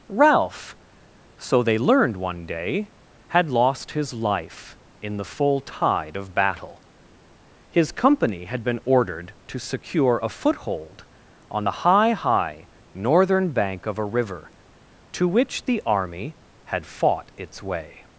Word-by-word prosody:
Ralph, 285 +8 +3 0.6
so 125 -2 +2
they 115 -2 +3
learned 125 - +4
one 90 -2 -6
day, 135 - -4 0.4
had 175 -2 +3
lost 130 +1 +1
his 150 -4 -3
life 105 -4 -4 0.2
in 105 0 -6
the 100 - -6
full 140 +6 0
tide 80 -8 -2
of 95 -2 -9
battle. 95 -2 -1 0.9
His 165 -3 +2
company 240 - +2
had 120 +1 -6
been 120 -1 -1
ordered 105 -8 +1
to 130 - -7
secure 130 +1 0
a 115 - -2
foothold 80 - -4 0.5
on 105 -1 -3
the 100 - -3
high 205 +6 +6
high 210 - -1 0.2
northern 180 - +3
bank 100 -4 -2
of 110 0 -4
a 105 - -1
river 100 -6 -4 0.6
to 180 - +1
which 230 +9 +1
the 245 -4 0
army 100 - -2 0.3
had - - -4
fought - - -1
its - - -13
way. - - -8
120 Hz, 140 wpm, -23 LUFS, -, 0.9 s, high